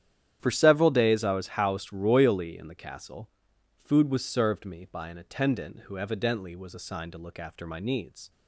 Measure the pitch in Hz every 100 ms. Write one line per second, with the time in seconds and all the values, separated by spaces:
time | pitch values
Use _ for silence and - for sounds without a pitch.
0 | _ _ _ _ 131 - 156 151 160 127
1 | 113 110 104 95 92 - 101 95 - 98
2 | 101 127 131 98 85 - 78 80 73 67
3 | - 73 110 _ _ _ _ _ _ 147
4 | 147 131 - - 110 101 98 85 92 87
5 | 82 85 - - 139 110 - - - 95
6 | 101 107 117 117 92 87 92 90 - 92
7 | 82 82 85 - 82 - 85 82 107 131
8 | 73 - - _